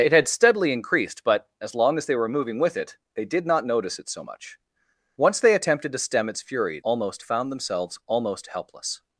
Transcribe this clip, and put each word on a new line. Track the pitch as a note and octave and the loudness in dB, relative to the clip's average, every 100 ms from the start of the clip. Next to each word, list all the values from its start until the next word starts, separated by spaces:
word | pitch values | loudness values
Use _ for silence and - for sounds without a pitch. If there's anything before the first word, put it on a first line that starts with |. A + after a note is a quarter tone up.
It | C#3 | 6
had | D#3 D3 | 4 4
steadily | - A#3+ G#3+ E3+ | 4 4 6 2
increased, | B2 - D#3+ F#2+ - | 0 0 0 0 -2
but, | A#2+ G#2 _ _ | 2 2 _ _
as | G#2+ | -8
long | A#2+ B2 D#3 | 2 2 2
as | C#3+ | 0
they | |
were | B2+ A2+ | 0 0
moving | C#3+ A#2 A2+ | -2 -4 0
with | E3+ | -2
it, | - D#2+ - _ | -2 -8 -12 _
they | - | -8
did | G#2+ F3 | -2 -2
not | E3+ D#3+ | 0 0
notice | A#2+ A#2 F#2+ - | 2 0 -2 -10
it | - | -12
so | - | -12
much. | - G#1 - - _ _ _ _ _ - | -12 -16 -18 -20 _ _ _ _ _ 2
Once | D#3+ G#3 | 2 4
they | A#3 | 4
attempted | G3+ F3 D3 D3+ | 4 2 -2 -2
to | B2+ | -6
stem | - A#2+ A2 | -2 0 -2
its | - | -6
fury | - C3 F#2+ D#2 | -8 -4 -4 -2
almost | A2 A#2+ G2+ - | -2 -2 -4 -8
found | - A#2 C3+ | -6 -4 -4
themselves | C3+ - F#2 F2+ - - | -8 -4 -4 -4 -8 -4
almost | A2+ A2+ F#2+ - | -2 -2 -6 -8
helpless. | F2+ - - - - _ | -10 -10 -12 -12 -12 _